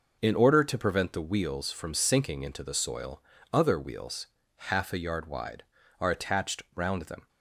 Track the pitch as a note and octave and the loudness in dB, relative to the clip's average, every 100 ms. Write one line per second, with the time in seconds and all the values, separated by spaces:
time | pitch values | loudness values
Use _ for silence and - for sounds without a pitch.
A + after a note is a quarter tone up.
0 | _ _ G#2+ F#2+ B2 D3+ D3 A#2+ G#2+ F#2+ | _ _ 2 6 8 8 4 0 2 2
1 | F2+ F#2 D#2+ G#2 E2 C#2 - - E2 D2+ | 0 -2 -2 0 0 -4 -6 -8 -6 0
2 | - C3+ C#3 C#2+ C#2 - C#2+ - - A#1+ | 2 2 2 -6 -6 -8 -6 -4 -4 -6
3 | B1+ C2+ _ - - C3 D#3 E2 C2 G#1 | -8 -12 _ -20 0 2 4 0 -2 -10
4 | G1+ - - _ _ _ - F#2+ - F#2 | -8 -10 -12 _ _ _ -2 -2 0 -4
5 | E2+ E2 D#2 C2+ A1 A1+ _ _ _ _ | -4 -4 -6 -8 -8 -12 _ _ _ _
6 | F#2 E2+ - G2 - - - - F2+ F#2+ | 0 0 2 0 0 -8 -8 -4 -2 -2
7 | - - _ _ | -4 -12 _ _